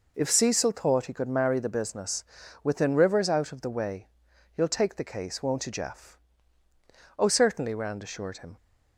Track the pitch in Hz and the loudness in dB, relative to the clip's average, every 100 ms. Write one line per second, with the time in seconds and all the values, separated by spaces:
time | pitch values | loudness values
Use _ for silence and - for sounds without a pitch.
0 | _ - 147 - 233 226 233 214 156 131 | _ -4 2 4 4 4 0 2 2 2
1 | - - 127 131 131 131 117 113 107 104 | 0 -6 -2 2 2 2 0 -2 -4 -8
2 | 98 - - - - - 143 143 143 143 | -8 -8 -10 -20 -20 -6 -4 0 2 6
3 | 185 208 185 156 151 135 127 117 104 98 | 6 4 2 0 -2 -8 -6 -4 -4 -6
4 | - _ _ _ _ - 165 - 202 - | -14 _ _ _ _ -2 -2 2 0 -2
5 | 143 110 92 - 135 131 - 107 73 - | -8 -6 -6 -4 -2 -2 -4 -6 -8 -10
6 | - _ _ _ _ _ _ _ _ _ | -20 _ _ _ _ _ _ _ _ _
7 | - - 208 - 240 - 120 110 107 104 | -20 0 2 4 4 2 -4 -4 -4 -6
8 | 101 - 98 90 85 98 _ _ _ | -10 -8 -8 -8 -16 -18 _ _ _